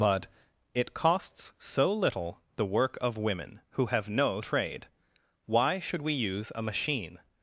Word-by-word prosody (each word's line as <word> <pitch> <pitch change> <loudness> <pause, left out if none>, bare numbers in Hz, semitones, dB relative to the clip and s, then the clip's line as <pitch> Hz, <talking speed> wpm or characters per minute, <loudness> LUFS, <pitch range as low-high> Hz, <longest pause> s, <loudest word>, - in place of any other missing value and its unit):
But 95 -3 +2 0.5
"It 125 0 0
costs 170 +3 +1
so - - +3
little, 85 - 0 0.2
the 105 - +1
work 110 +6 +2
of 120 -3 -1
women 100 -7 -3 0.2
who 130 - +4
have 105 -3 +1
no 105 - +2
trade! - - -2 0.6
Why 120 +11 +4
should 175 -3 -3
we 155 +1 +1
use 105 -6 -1
a 115 - -3
machine? 110 - -1
115 Hz, 155 wpm, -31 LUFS, 100-140 Hz, 0.6 s, who